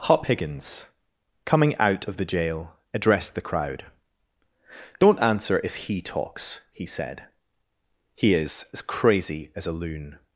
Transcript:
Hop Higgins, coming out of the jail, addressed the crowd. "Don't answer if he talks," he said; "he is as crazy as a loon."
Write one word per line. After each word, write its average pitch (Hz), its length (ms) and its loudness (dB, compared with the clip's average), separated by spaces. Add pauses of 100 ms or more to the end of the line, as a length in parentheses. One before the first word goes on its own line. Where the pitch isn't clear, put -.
Hop - 200 4
Higgins, 73 600 -2 (580)
coming 151 320 4
out 98 300 0
of 95 100 -8
the 98 80 -2
jail, 82 500 -4 (160)
addressed - 440 0
the 92 60 -6
crowd. 73 440 -6 (1120)
"Don't 202 220 6
answer 107 420 2
if - 120 -4
he 95 260 -6
talks," - 600 -2 (120)
he 90 140 -8
said; - 380 -4 (920)
"he 104 180 4
is 78 400 2
as - 80 0
crazy 85 760 0
as - 120 -2
a 85 40 -4
loon." 78 460 -8 (180)